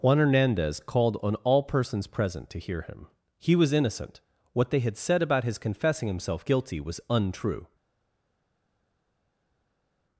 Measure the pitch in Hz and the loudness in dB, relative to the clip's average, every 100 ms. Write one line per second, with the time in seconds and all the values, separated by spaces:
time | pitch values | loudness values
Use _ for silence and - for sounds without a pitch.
0 | 127 147 147 135 135 98 78 76 - 123 | 4 4 4 4 4 2 -2 -4 -2 2
1 | 117 104 101 107 123 135 139 143 123 107 | 2 0 -2 -2 2 2 2 -2 -2 -4
2 | - - 101 87 58 90 - 80 - - | -6 -4 -4 -4 -12 -12 -8 -8 -8 -16
3 | - _ _ _ - 170 151 151 127 - | -20 _ _ _ 2 4 4 2 0 -2
4 | 62 - _ _ _ 120 123 143 120 101 | -12 -14 _ _ _ -2 0 0 -2 -4
5 | - 175 160 135 117 104 117 101 160 147 | -2 0 2 0 -2 -4 -4 0 -2 0
6 | 113 90 - 82 - 131 - 80 73 - | -4 -4 -4 -6 0 0 0 -8 -6 -10
7 | - 120 98 - 110 64 - _ _ _ | -2 0 0 -2 -4 -6 -10 _ _ _
8 | _ _ _ _ _ _ _ _ _ _ | _ _ _ _ _ _ _ _ _ _
9 | _ _ _ _ _ _ _ _ _ _ | _ _ _ _ _ _ _ _ _ _
10 | _ | _